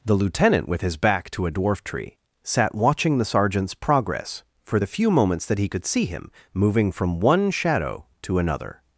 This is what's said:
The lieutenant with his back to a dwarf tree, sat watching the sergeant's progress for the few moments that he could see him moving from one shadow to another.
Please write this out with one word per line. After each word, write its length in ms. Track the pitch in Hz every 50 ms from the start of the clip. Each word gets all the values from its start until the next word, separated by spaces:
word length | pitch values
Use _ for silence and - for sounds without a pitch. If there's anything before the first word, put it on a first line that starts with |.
| _
The 120 | 110 107
lieutenant 520 | 95 101 95 - - 180 226 185 90 -
with 140 | - 87 82
his 160 | - 90 78
back 320 | 76 - 110 101 90 - -
to 140 | - - 92
a 60 | 85
dwarf 320 | 78 95 92 104 101 - _
tree, 340 | - - 65 50 - _ _ _ _ _ _ _
sat 300 | - - - 110 - -
watching 440 | 107 107 131 151 - - 165 147
the 80 | 127 110
sergeant's 500 | - - 107 101 104 95 101 95 92 -
progress 680 | _ - - 147 135 107 98 76 - - - - - _ _ _ _ _
for 160 | - -
the 100 | 104 101
few 240 | - - - 220 226
moments 340 | 190 147 107 92 87 82 -
that 120 | - 107 101
he 80 | 101
could 180 | 92 - 92 -
see 200 | - - 254 220
him 260 | - 87 - - - _ - - _
moving 380 | _ 95 101 104 101 113 107 98
from 280 | - - 98 90 87 85
one 320 | 95 123 160 190 202 202
shadow 540 | 175 - - 175 151 107 76 64 50 53 - _ _ _
to 160 | - - 92 90
another. 420 | 87 82 73 62 - - - _ _ _ _